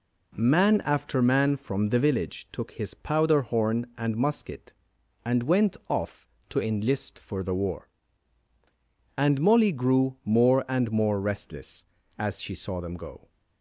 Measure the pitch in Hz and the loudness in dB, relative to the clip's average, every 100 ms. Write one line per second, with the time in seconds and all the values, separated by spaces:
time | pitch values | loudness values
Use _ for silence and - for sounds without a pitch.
0 | _ _ _ - 117 160 202 214 - 147 | _ _ _ -2 2 4 4 2 2 -2
1 | - 139 123 135 143 139 - 98 104 120 | 0 0 2 4 2 -2 -4 -2 0 2
2 | 147 123 80 - - - 117 - 104 - | 2 0 -4 -8 -12 -8 -8 -6 -8 -8
3 | - 156 160 151 127 117 110 113 120 - | -4 0 2 2 2 0 0 0 -4 -6
4 | 113 110 139 147 - - - _ _ _ | -4 0 -2 -2 -8 -12 -14 _ _ _
5 | _ _ 120 123 120 190 214 - - 127 | _ _ -2 -2 2 2 2 -2 -6 -4
6 | - - _ _ _ 143 110 107 110 135 | -4 -12 _ _ _ -2 0 -2 0 -2
7 | - - - 98 92 92 98 - _ _ | -4 -12 -8 -6 -2 -2 -2 -4 _ _
8 | _ _ _ _ _ _ _ _ _ _ | _ _ _ _ _ _ _ _ _ _
9 | _ - 147 139 170 233 214 135 123 131 | _ -2 0 2 4 4 4 2 2 2
10 | 131 131 104 110 123 131 - 131 117 110 | 2 -4 0 4 6 4 0 -2 0 0
11 | 107 101 98 101 - 73 - - _ _ | 0 0 0 -2 -6 -10 -10 -12 _ _
12 | _ - 104 101 - 92 - 90 85 87 | _ -6 -4 -4 -8 -8 -6 -4 -6 -8
13 | 80 - _ _ _ _ | -10 -12 _ _ _ _